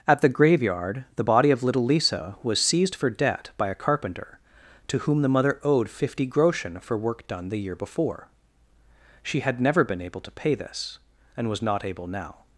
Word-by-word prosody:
At 145 Hz, -1 st, +6 dB
the 150 Hz, -, +7 dB
graveyard 125 Hz, -, +3 dB
the 120 Hz, -, -2 dB
body 115 Hz, +5 st, +5 dB
of 130 Hz, -3 st, +2 dB
little 125 Hz, -1 st, +1 dB
Lisa 145 Hz, -, +2 dB
was 110 Hz, -4 st, +1 dB
seized 185 Hz, +3 st, +4 dB
for 135 Hz, -4 st, -1 dB
debt 105 Hz, -, -1 dB
by -, -, -1 dB
a 95 Hz, -, -4 dB
carpenter 145 Hz, -11 st, -3 dB, 0.5 s
to -, -, -1 dB
whom 150 Hz, -1 st, +1 dB
the 135 Hz, -, +2 dB
mother 135 Hz, +1 st, +2 dB
owed 135 Hz, -7 st, +2 dB
fifty 140 Hz, +3 st, -3 dB
groschen 130 Hz, -, +1 dB
for 115 Hz, -, -4 dB
work 115 Hz, +2 st, -5 dB
done 90 Hz, 0 st, -8 dB
the 110 Hz, -, -4 dB
year 95 Hz, -3 st, -6 dB
before. -, -, -5 dB, 0.9 s
She 145 Hz, -, -2 dB
had 130 Hz, -2 st, -2 dB
never 140 Hz, +4 st, +4 dB
been 95 Hz, -3 st, -6 dB
able 90 Hz, 0 st, -10 dB
to -, -, -15 dB
pay -, -, -1 dB
this, -, -, -8 dB, 0.4 s
and 115 Hz, -, -3 dB
was 105 Hz, -, -4 dB
not 105 Hz, -2 st, -2 dB
able 90 Hz, -2 st, -8 dB
now. 95 Hz, -1 st, -9 dB
120 Hz, 195 wpm, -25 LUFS, 100-145 Hz, 0.9 s, the